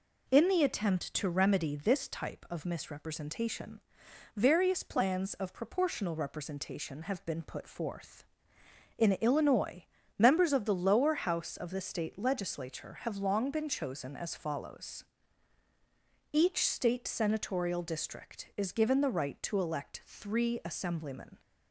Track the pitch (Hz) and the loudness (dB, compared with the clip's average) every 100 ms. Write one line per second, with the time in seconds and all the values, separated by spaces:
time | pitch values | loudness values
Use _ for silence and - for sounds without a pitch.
0 | _ _ _ 262 359 370 294 - 208 185 | _ _ _ 6 8 4 4 2 0 0
1 | - - 190 170 196 190 156 147 202 285 | -2 -2 0 4 4 4 2 0 2 2
2 | - - 139 - - 165 175 170 - 147 | 0 -6 -6 -8 -8 -6 -4 -6 -6 -8
3 | 160 151 147 - 226 - - - _ _ | -8 -6 -8 -4 -4 -4 -10 -12 _ _
4 | - - - - 240 330 370 370 - 277 | -20 -20 -14 2 4 6 4 0 -2 0
5 | 196 185 196 - 185 - 226 - 359 - | 0 0 -4 -6 -8 -6 -6 0 0 0
6 | 185 160 143 156 - 147 - 147 - 143 | -4 -2 -4 -6 -6 -8 -6 -8 -8 -8
7 | 160 185 - 165 - 151 - - 156 - | -6 -6 -4 -6 -4 -10 -10 -6 -6 -6
8 | - - - _ _ _ - - _ - | -16 -20 -20 _ _ _ -20 -20 _ 2
9 | 214 196 226 285 294 240 - 175 _ _ | 2 4 2 4 6 4 2 -6 _ _
10 | _ - 226 330 349 269 208 185 185 214 | _ 6 6 8 4 2 2 2 4 4
11 | 294 302 - 170 - - 170 185 - - | 4 0 -2 -2 -4 -10 -6 -6 -6 -4
12 | 196 - 233 269 196 - 127 - - - | -6 -2 -2 -2 -4 -8 -10 -10 -14 -8
13 | 240 196 196 208 262 302 302 - 135 135 | -6 -2 0 0 0 -4 -4 -4 -4 -6
14 | 131 143 165 - 151 147 82 - - - | -8 -8 -8 -6 -4 -4 -6 -12 -14 -14
15 | - _ _ _ _ _ _ _ _ _ | -18 _ _ _ _ _ _ _ _ _
16 | _ _ _ 302 359 - - - 240 247 | _ _ _ 2 2 2 -2 0 0 0
17 | - - 214 214 - 185 175 175 170 160 | -6 -2 0 0 -2 -2 0 -2 -4 -6
18 | - - - - - - 196 - 226 269 | -6 -10 -14 -16 -10 -4 -2 2 4 4
19 | 277 185 143 - - 196 170 156 - - | 2 0 -2 -4 -2 -2 0 -4 -6 -18
20 | - - 202 226 233 233 - - 180 170 | -18 -14 -4 0 0 -2 -6 -6 -4 -4
21 | 151 - - - _ _ _ | -4 -8 -12 -18 _ _ _